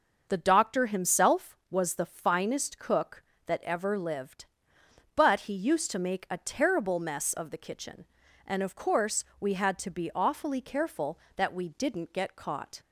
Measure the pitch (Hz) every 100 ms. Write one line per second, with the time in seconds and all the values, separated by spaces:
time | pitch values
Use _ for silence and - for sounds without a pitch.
0 | _ _ _ 190 190 190 220 262 240 208
1 | 180 - 185 359 - - _ 185 175 -
2 | 175 - 196 175 202 277 - - - 185
3 | 160 - _ _ - 170 - 175 196 208
4 | 170 147 131 - - _ _ _ _ _
5 | _ - 294 202 - 196 214 320 - 196
6 | 180 185 - 175 - - 320 370 190 175
7 | 165 147 - - 160 160 - - - -
8 | 175 _ _ _ - 190 190 - - 311
9 | 214 - - _ 202 185 196 185 196 170
10 | 170 170 214 302 311 262 - 277 320 -
11 | 147 - _ - 185 185 180 - 170 170
12 | 165 - 190 - - 143 - - _